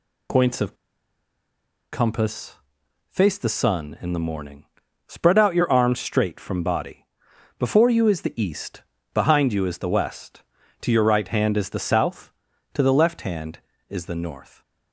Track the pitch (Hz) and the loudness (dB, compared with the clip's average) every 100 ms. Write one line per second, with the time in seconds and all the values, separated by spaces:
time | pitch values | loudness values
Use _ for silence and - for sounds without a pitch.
0 | _ _ _ 127 127 - 101 _ _ _ | _ _ _ 0 0 0 -6 _ _ _
1 | _ _ _ _ _ _ _ _ _ - | _ _ _ _ _ _ _ _ _ -2
2 | 117 107 110 - - - _ _ _ _ | -2 0 -4 -4 -16 -20 _ _ _ _
3 | _ - 202 - 113 - 113 87 73 71 | _ 0 2 2 -4 0 0 0 -6 -8
4 | 85 85 82 78 71 71 _ _ _ _ | -4 -2 -4 -6 -10 -16 _ _ _ _
5 | _ - 170 185 208 175 180 127 123 123 | _ 0 2 4 4 2 2 4 4 0
6 | - 135 95 - - 92 87 82 71 - | -2 0 0 -4 -6 -2 -2 -2 -6 -16
7 | _ _ _ _ _ _ 120 214 240 226 | _ _ _ _ _ _ 2 4 4 4
8 | 226 185 151 - 98 - - - _ _ | 2 2 -4 -4 -4 -4 -14 -18 _ _
9 | _ - 101 147 139 101 92 85 90 101 | _ -2 2 2 2 0 -2 -2 -2 -2
10 | 76 - - - _ _ _ _ - 113 | -2 -8 -20 -20 _ _ _ _ 0 2
11 | 107 107 101 110 107 104 98 101 - 110 | 4 2 0 0 0 0 -2 -6 0 0
12 | 147 - - _ _ _ _ - 131 135 | 0 -6 -20 _ _ _ _ 0 2 4
13 | 165 - 95 82 78 - _ _ _ 98 | 2 0 -6 -6 -8 -12 _ _ _ -10
14 | 82 85 85 67 - _ _ _ _ | -6 -6 -6 -8 -18 _ _ _ _